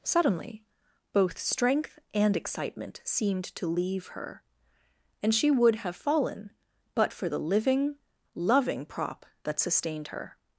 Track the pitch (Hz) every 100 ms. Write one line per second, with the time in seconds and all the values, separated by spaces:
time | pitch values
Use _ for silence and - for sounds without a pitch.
0 | - 330 320 170 - 214 _ _ _ _
1 | _ 202 180 - - - 247 285 302 -
2 | _ 208 208 202 - - 143 - 104 -
3 | - - 202 185 185 - 165 170 185 190
4 | - - - 202 _ _ _ _ _ _
5 | _ _ 214 220 294 269 233 220 190 180
6 | - 311 180 - - _ _ _ _ -
7 | 220 - 180 147 151 202 226 269 285 285
8 | _ _ _ - 175 262 240 127 147 -
9 | 151 - - _ - 170 180 - 160 156
10 | 151 - - - _